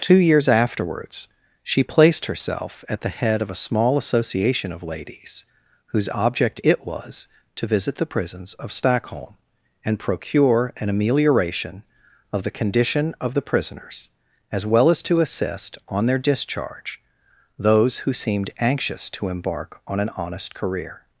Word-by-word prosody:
Two 185 0 +7
years 160 -6 +6
afterwards, 115 +2 0 0.3
she 135 - +2
placed 155 +3 +6
herself - - -3
at - - -5
the - - -5
head 110 -1 0
of 110 -3 -4
a 95 - +3
small 120 +6 +3
association 115 -4 +1
of 85 +1 -11
ladies 80 -3 -7 0.4
whose 105 -2 0
object 120 +2 0
it - - +3
was - - -3 0.3
to - - -4
visit - - 0
the - - -2
prisons 90 +2 -4
of - - -7
Stockholm, 125 -2 0 0.5
and 110 -2 -1
procure 125 - +2
an 105 - -4
amelioration 110 - +1 0.5
of 100 -2 -2
the - - -4
condition 120 +9 +1
of 125 -1 -4
the 140 - +1
prisoners, - - -3 0.4
as 100 0 -2
well 115 +7 +5
as 170 - +4
to 170 -1 +2
assist, 160 - +1
on 100 +3 -1
their 130 +2 +2
discharge, 140 +1 -2 0.6
those 110 +4 +4
who 135 - -2
seemed 100 -5 +1
anxious 130 +3 0
to - - -5
embark 90 -1 -7
on 100 - -4
an 105 +2 -1
honest 90 +1 -4
career. 95 -1 -6
115 Hz, 150 wpm, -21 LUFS, 100-130 Hz, 0.6 s, Two